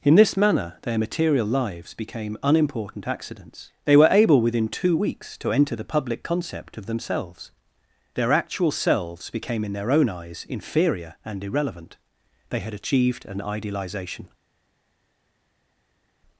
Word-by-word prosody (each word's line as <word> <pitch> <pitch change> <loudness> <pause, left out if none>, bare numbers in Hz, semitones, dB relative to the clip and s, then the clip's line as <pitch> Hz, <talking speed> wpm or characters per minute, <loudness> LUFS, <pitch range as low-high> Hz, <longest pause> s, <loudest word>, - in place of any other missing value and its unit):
In 145 +2 +7
this 215 +2 +8
manner 165 - +2
their 115 -1 -3
material 130 +3 +1
lives 105 -8 -3
became 110 -1 -7
unimportant 145 -7 +1
accidents. - - -8
They 145 0 +7
were 155 +2 +10
able 195 - +7
within 115 -1 +1
two 180 -3 +1
weeks 205 +6 -3
to - - -2
enter 145 -3 +3
the 110 -1 -8
public 130 -7 -1
concept 170 -7 -5
of 105 - -9
themselves. 115 -6 -5 0.6
Their - - +1
actual - - +2
selves 85 0 -1
became, 115 -1 -3
in 100 - -5
their 100 +4 -4
own 145 -1 +5
eyes, 85 -3 -9
inferior 85 -2 -1
and 100 -3 -7
irrelevant. 100 - -4 0.5
They - - -2
had 110 +2 -7
achieved 125 +3 0
an 100 0 -7
idealization. 100 -3 -6
115 Hz, 140 wpm, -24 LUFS, 100-145 Hz, 0.6 s, were